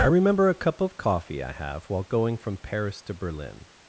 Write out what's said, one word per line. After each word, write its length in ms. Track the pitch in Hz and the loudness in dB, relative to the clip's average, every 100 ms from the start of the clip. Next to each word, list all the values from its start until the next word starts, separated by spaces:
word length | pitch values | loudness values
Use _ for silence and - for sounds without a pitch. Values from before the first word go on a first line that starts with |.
I 60 | 135 | 6
remember 420 | 180 190 202 190 | 6 4 4 4
a 60 | |
cup 260 | 180 165 - | 4 0 0
of 160 | 185 - | -4 -2
coffee 480 | - 90 - 69 | 0 0 -2 -6
I 80 | 65 | -6
have 380 | - 73 71 - | -6 -8 -8 -4
while 140 | 95 | -4
going 340 | 98 117 113 117 | 0 0 0 -2
from 180 | - 98 | -6 -8
Paris 460 | - 107 104 - | -6 -4 -4 -8
to 120 | - | -12
Berlin. 560 | 87 87 76 67 50 - _ | -8 -8 -8 -10 -14 -20 _